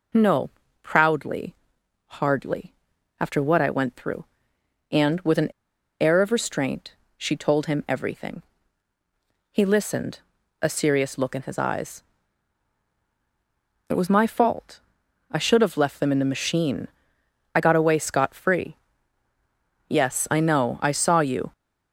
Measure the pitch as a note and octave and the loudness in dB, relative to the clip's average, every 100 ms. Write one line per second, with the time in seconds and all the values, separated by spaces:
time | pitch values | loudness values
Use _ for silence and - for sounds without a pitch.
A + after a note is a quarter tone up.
0 | _ A3+ G#3 D3 B2+ _ _ _ - E3 | _ 4 4 2 -2 _ _ _ 0 4
1 | D#3 D#3 - - - _ _ _ _ _ | 4 2 -4 -8 -8 _ _ _ _ _
2 | _ - C#3+ C#3 - - - _ _ _ | _ -4 0 0 -2 -6 -8 _ _ _
3 | _ _ D#3+ D3+ C#3+ E3+ C#3 C#3 C3 - | _ _ -4 -2 2 2 2 -2 -4 -6
4 | - - - _ _ _ _ _ _ D3+ | -10 -10 -12 _ _ _ _ _ _ 0
5 | D3 E3+ D#3+ D#3+ D#3 - _ _ _ _ | 2 0 0 0 -2 -6 _ _ _ _
6 | D#3 F3 G3+ A#3 - - C3 C3 - _ | 2 2 2 -2 -4 -4 -4 -6 -12 _
7 | _ _ - D3 - D3+ D3+ D3 - C3 | _ _ -6 -2 2 0 0 -4 -4 -6
8 | - - - - _ _ _ _ _ _ | -6 -8 -12 -12 _ _ _ _ _ _
9 | _ _ _ _ _ - G3 G#3 - B2+ | _ _ _ _ _ -2 2 0 0 -6
10 | - - _ _ _ _ D3+ - D3+ C#3 | -8 -12 _ _ _ _ -4 0 0 0
11 | C3+ - B2+ C3+ C#3 - C3 G2+ - - | -2 -4 -6 -6 -10 -6 -4 -4 -8 -14
12 | _ _ _ _ _ _ _ _ _ _ | _ _ _ _ _ _ _ _ _ _
13 | _ _ _ _ _ _ _ _ _ E3 | _ _ _ _ _ _ _ _ _ -2
14 | F3+ G3 A3+ - A#3 - - - _ _ | 2 2 2 2 0 0 -12 -20 _ _
15 | _ _ _ D#3 - - G#3 - C#3+ - | _ _ _ -6 2 4 4 2 -2 0
16 | C#3+ C#3 C3+ C3+ - E3 D#3+ F2+ - _ | 0 0 0 -2 -2 -2 -2 -4 -8 _
17 | _ _ _ _ _ - E3 D#3+ D#3+ D#3 | _ _ _ _ _ 2 4 4 4 2
18 | - C#3 C3+ - - F3+ - - _ _ | 0 0 -2 -2 -2 -2 -4 -14 _ _
19 | _ _ _ _ _ _ _ _ _ D3+ | _ _ _ _ _ _ _ _ _ 0
20 | B2+ - - D#3 D#3+ D3 A#2+ C3 D3 C#3+ | 0 -2 -2 0 2 2 0 -2 -2 0
21 | - E3+ C#3+ B2 - _ _ _ _ | 2 2 2 -4 -6 _ _ _ _